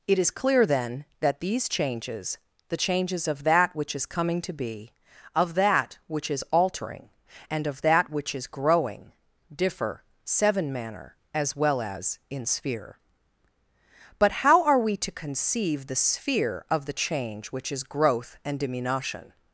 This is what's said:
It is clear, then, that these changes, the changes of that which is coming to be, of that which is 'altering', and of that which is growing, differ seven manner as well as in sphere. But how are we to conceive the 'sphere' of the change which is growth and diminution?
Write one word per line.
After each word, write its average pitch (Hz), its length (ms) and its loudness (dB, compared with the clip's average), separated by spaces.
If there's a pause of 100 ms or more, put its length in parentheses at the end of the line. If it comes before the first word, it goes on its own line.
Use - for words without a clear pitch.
It 190 120 4
is 180 120 2
clear, 262 340 4
then, 131 400 -2 (140)
that 139 220 0
these 214 280 -2
changes, 117 680 -4 (320)
the - 80 -2
changes 180 500 -2
of 143 160 -4
that 170 340 4
which 151 200 -4
is 135 120 -4
coming 170 360 0
to 175 100 -8
be, 113 400 -8 (420)
of 165 200 2
that 185 520 2
which 156 240 -4
is 135 200 -2
'altering', - 600 0 (380)
and 151 180 -2
of 135 140 -4
that 160 300 4
which 147 240 -4
is 127 120 -6
growing, 135 680 0 (420)
differ 131 480 -4 (220)
seven 190 480 0
manner 110 420 -10 (180)
as 147 220 -2
well 143 260 2
as 98 380 -6 (100)
in 135 160 -8
sphere. - 520 -6 (1200)
But 202 120 6 (120)
how 320 200 8
are 294 160 6
we 220 180 0
to - 140 -6
conceive 147 760 -4
the 135 80 -6
'sphere' 131 760 0
of 151 160 0
the 143 80 -8
change 113 580 -4
which 131 200 -6
is 135 120 -6
growth 139 640 0
and 143 140 -4
diminution? 127 760 -4 (200)